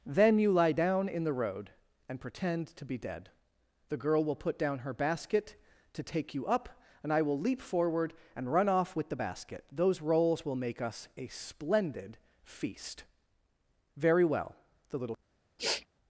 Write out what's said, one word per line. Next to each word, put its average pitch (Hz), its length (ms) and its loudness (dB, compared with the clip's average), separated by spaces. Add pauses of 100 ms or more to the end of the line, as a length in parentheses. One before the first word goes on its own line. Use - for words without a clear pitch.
"Then 214 340 6
you 208 120 4
lie 170 200 6
down 190 380 2
in 170 140 -2
the 156 100 0
road 101 380 -2 (380)
and 131 120 -8
pretend 170 460 -4
to - 180 -14
be 127 120 -6
dead. 92 320 -10 (600)
The 151 80 -4
girl 156 260 2
will 151 120 0
put - 220 -4
down 143 220 -2
her 127 140 -8
basket 160 640 -2 (380)
to 151 100 -8
take - 300 -4
you 135 120 -4
up, 240 240 -2 (340)
and 151 80 -4
I 156 100 2
will 143 180 0
leap 247 220 0
forward 165 520 0 (220)
and 127 180 -4
run 196 160 4
off 185 260 2
with 156 140 -2
the - 80 -4
basket. 104 560 -6
Those 165 300 2
rolls 160 440 2
will 139 120 -2
make 123 260 -4
us - 260 -6 (100)
a 127 100 -12
splendid 147 920 -4 (260)
feast." - 600 -10 (920)
"Very 165 320 4
well," 127 300 -2 (340)
the 143 100 -4
little 113 160 -6 (920)